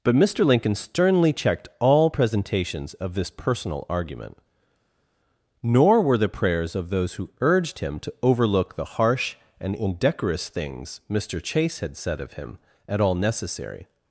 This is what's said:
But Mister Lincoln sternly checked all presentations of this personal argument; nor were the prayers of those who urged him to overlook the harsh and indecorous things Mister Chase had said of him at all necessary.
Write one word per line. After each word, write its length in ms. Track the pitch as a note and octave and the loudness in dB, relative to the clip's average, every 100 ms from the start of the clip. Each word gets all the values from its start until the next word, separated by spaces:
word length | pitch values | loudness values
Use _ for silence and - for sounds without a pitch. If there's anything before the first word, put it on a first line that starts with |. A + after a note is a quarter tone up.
But 120 | - | 4
Mister 280 | B2 G3 - | 4 4 4
Lincoln 340 | E3+ A#2+ A2+ G2+ | 4 4 2 -2
sternly 580 | - - F#3 F#3 E3 | -4 2 4 4 4
checked 340 | D3 A#2 F2 - _ | 2 0 -2 -6 _
all 300 | B2 D3 D#3+ | 4 6 4
presentations 840 | D3+ A#2 G#2+ - G2+ F2+ D#2+ C#2+ | 2 0 0 0 -2 -2 -6 -8
of 200 | - F#2 | -8 -6
this 160 | F2+ F2 | -4 -4
personal 560 | - - B2 - D2 - | -4 -4 -2 -4 -6 -4
argument; 480 | F2 D#2+ A#1+ G#1+ - _ _ _ _ _ _ _ _ _ _ _ _ | -4 -4 -10 -14 -16 _ _ _ _ _ _ _ _ _ _ _ _
nor 400 | A#2 B2 E3+ A3+ | 2 4 6 4
were 160 | D#3 A#2 | 4 2
the 100 | G#2 | 2
prayers 460 | - G2 E2+ E2+ | 0 0 0 -2
of 160 | G2 F2 | -4 -2
those 240 | F#2+ F2+ | -2 -2
who 160 | - F2+ _ | -4 -10 _
urged 380 | C3+ F#3 E3 - | 2 2 -2 -6
him 220 | D2 D2+ | -6 -6
to 140 | - - | -10 -2
overlook 520 | B2 B2 A2+ G2 F2+ - | 0 2 4 2 0 -6
the 220 | D2 - | -8 0
harsh 380 | A2+ B2+ - - _ _ | 0 0 -4 -10 _ _
and 160 | F#2+ G2 | -6 -4
indecorous 720 | G2+ F2 C3 - G2+ D#2+ - | -4 0 -2 0 -4 -4 -6
things 500 | - D2 B1+ - - _ | -6 -6 -8 -14 -16 _
Mister 320 | G#2 - F2 | -4 -4 -8
Chase 380 | - D#3 D#3+ - | -4 -2 -2 -4
had 180 | D#2 C#2 | -10 -6
said 240 | F2+ D2 | -6 -6
of 140 | C#2 | -8
him 240 | - C2 - _ _ - | -10 -14 -14 _ _ -6
at 120 | G2+ | 0
all 140 | G2+ | 0
necessary. 720 | F2+ G#2 - F2+ - A1+ G1+ - _ _ | 2 -2 -2 -8 -8 -10 -12 -18 _ _